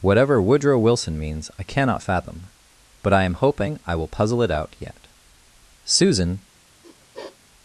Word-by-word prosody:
Whatever 130 +9 +4
Woodrow 140 -1 +3
Wilson 115 -7 +1
means 75 0 -9
I - - -8
cannot 130 0 -1
fathom 85 +3 -5 0.6
but 100 - +1
I 95 -1 +5
am 90 -2 -2
hoping 145 +7 -1
I 85 - -4
will 80 -1 -5
puzzle 120 +7 -1
it 115 - 0
out 75 -3 -5
yet." - - -17 0.8
Susan 90 +2 +2
100 Hz, 140 wpm, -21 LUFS, 85-130 Hz, 0.8 s, I